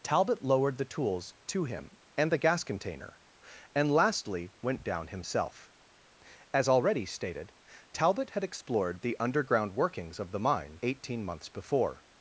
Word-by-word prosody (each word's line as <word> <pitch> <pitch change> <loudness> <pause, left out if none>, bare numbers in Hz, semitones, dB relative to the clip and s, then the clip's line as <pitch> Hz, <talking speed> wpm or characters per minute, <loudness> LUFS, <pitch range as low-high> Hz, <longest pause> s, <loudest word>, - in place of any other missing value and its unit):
Talbot 205 +5 +3
lowered 135 0 +3
the 135 -2 -3
tools 90 -1 -2
to 190 -3 -1
him, 120 - -9 0.2
and 150 +3 +3
the 165 - +4
gas 165 +3 +4
container, 100 - -8 0.5
and 145 0 +4
lastly 105 - +3
went 130 0 -1
down 80 -1 -4
himself. 90 -4 -4 0.8
As 135 -1 +4
already 135 +11 +5
stated, - - -7 0.4
Talbot 270 0 +3
had 205 - -3
explored 95 - -2
the 120 -1 -1
underground 115 -5 +2
workings 85 -2 -1
of - - -6
the - - -3
mine 75 +4 0
eighteen 125 -2 -3
months 85 -4 -8
before. - - -1
130 Hz, 145 wpm, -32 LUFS, 95-150 Hz, 0.8 s, already